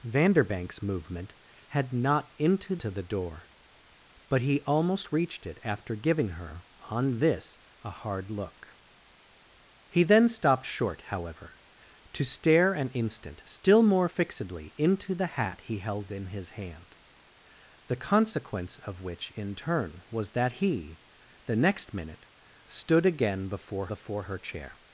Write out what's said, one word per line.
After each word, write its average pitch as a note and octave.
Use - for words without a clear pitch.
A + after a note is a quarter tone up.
Vanderbank's A#2
movement F#2
had C3
not C3+
into F#3
to A#2
the F#2+
door, F2
but C3
he C#3+
almost E3+
reached D#3+
it E2
after G#2+
giving C3
her, E2
on A#2+
this, B2+
a A2
hard G2
look. G2+
He F3
then A3
stopped C#3
short, F#2+
however, E2+
to C#3+
stare E3+
an C#3
instant G#2+
still G#3+
more F#3+
fixedly F2+
into F#3+
the F3
hat G2
he A2+
held G2+
in G2
his F#2
hand; E2+
the B2+
consequence C#3+
of F#2
which F2+
in G2+
turn F#2+
was A2
that B2
he F#2+
the A#2
next E3+
minute D#2+
stood -
again G#2+
before G2
before G#2
her F#2+
chair. C#2+